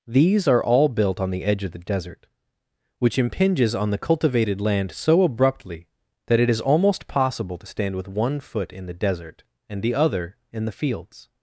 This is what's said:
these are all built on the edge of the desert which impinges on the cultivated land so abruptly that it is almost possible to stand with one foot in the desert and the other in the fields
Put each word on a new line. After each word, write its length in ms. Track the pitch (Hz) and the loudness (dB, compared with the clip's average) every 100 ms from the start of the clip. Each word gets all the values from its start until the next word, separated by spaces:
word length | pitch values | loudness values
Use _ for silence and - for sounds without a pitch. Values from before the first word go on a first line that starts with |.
| - | 2
these 400 | 123 170 208 160 | 4 4 4 4
are 160 | 120 | 2
all 260 | 104 123 151 | 4 2 2
built 300 | 110 101 92 | 2 0 0
on 100 | 95 | -2
the 140 | 92 | -2
edge 200 | 85 104 | -2 -2
of 100 | 98 | -2
the 60 | 90 | -8
desert 460 | 87 98 85 82 _ _ _ _ _ _ _ _ | -4 -4 -4 -16 _ _ _ _ _ _ _ _
which 220 | 120 135 | 0 2
impinges 560 | 120 - 190 170 117 | -2 0 0 2 0
on 160 | 107 104 | 2 -2
the 80 | 101 | -2
cultivated 600 | - 165 147 123 110 98 | 0 0 2 2 0 0
land 320 | 104 101 95 | 0 0 -2
so 300 | - - 170 | -4 0 2
abruptly 680 | 180 113 131 - 92 85 - _ _ _ | 2 2 0 0 -12 -12 -14 _ _ _
that 140 | _ 117 | _ 2
it 100 | 120 | 4
is 120 | 110 | 2
almost 460 | - 160 196 185 - | 2 4 2 0 -4
possible 500 | 143 131 - 95 87 | 0 0 -2 -8 -8
to 80 | |
stand 320 | - - 101 95 | -10 -4 -2 -4
with 100 | 92 | -4
one 320 | 98 123 147 | -2 -2 -2
foot 320 | - 110 92 | -6 -6 -6
in 160 | 90 90 | -8 -10
the 60 | |
desert 500 | 87 101 87 82 - _ _ _ | -2 -2 -2 -6 -18 _ _ _
and 140 | 104 | -4
the 120 | 110 | -2
other 420 | 127 151 98 85 _ _ | 0 0 0 -6 _ _
in 120 | 113 | -6
the 140 | 110 - | -6 -4
fields 500 | 147 120 - - - _ | -4 -4 -8 -20 -20 _